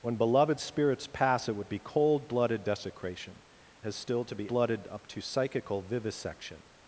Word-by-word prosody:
When 120 0 -2
beloved 135 +7 +5
spirits 145 -2 +1
pass 130 -3 +3
it 115 - -1
would 100 0 -7
be 105 - -3
cold 150 +4 +3
blooded 120 -5 +1
desecration; 95 -3 -6 0.4
has 105 -1 -5
still 120 +3 -1
to - - -9
be 105 +2 -7
blooded 115 -4 +1
up 105 0 -12
to - - -9
psychical 130 -6 -1
vivisection! 110 +2 -6
120 Hz, 165 wpm, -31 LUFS, 105-135 Hz, 0.4 s, beloved